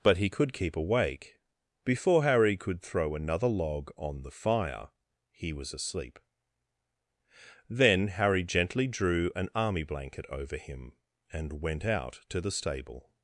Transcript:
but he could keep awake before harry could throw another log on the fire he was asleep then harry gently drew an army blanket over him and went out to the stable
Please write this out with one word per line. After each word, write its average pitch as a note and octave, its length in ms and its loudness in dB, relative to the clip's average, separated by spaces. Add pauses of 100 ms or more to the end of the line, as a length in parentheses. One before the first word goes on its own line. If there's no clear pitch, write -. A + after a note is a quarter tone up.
but G2 140 6
he G2 120 0
could - 260 0
keep F2 220 -2
awake D#2+ 640 -2 (440)
before D3+ 400 4
harry A2+ 320 6
could F#2 260 -4
throw D#2 340 -2
another D#2+ 320 0
log D#2 480 -2
on D2 260 -6
the C2 80 -12
fire E2 600 -2 (420)
he E2 200 -6
was C#2 200 -8
asleep - 480 -8 (1500)
then G#2 400 6
harry F#2+ 360 2
gently F2+ 440 0
drew F2 480 2
an F#2 200 -4
army G#2 280 0
blanket C#2 440 -8
over C#2 300 -8
him C2 360 -12 (380)
and D2+ 300 -6
went D#2+ 240 -2
out E2+ 420 -4
to F2+ 140 -4
the F#2+ 100 -2
stable B1+ 580 -8 (140)